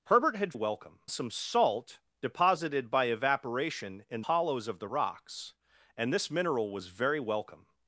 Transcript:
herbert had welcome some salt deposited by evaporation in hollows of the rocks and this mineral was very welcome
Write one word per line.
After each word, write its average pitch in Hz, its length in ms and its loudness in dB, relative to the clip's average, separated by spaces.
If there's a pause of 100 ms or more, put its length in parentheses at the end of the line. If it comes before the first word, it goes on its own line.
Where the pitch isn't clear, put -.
herbert 240 300 6
had 196 180 -2
welcome 107 580 -4
some 120 200 -4
salt - 680 0 (220)
deposited 151 720 2
by 131 160 4
evaporation 120 1000 -2
in 113 160 -6
hollows 156 420 0
of 98 120 -6
the 107 80 -10
rocks 101 680 -6 (420)
and 120 160 0
this - 160 -2
mineral 143 420 0
was 92 160 -6
very 127 320 -2
welcome 107 480 -4 (200)